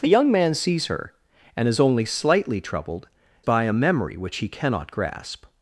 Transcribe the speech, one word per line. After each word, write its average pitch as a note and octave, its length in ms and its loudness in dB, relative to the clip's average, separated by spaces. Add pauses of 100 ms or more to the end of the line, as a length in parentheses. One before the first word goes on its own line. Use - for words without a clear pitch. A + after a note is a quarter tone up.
The D3 80 2
young B3+ 220 6
man F3 240 2
sees E3+ 320 -2
her, - 260 -8 (420)
and A#2 120 0
is A#2 120 0
only B2+ 260 4
slightly D3+ 540 0
troubled E2 480 -8 (340)
by A2+ 220 2
a A2+ 100 0
memory B2 440 0
which F#2 220 -8
he G#2 100 -6
cannot G2+ 420 -4
grasp. - 560 -8 (160)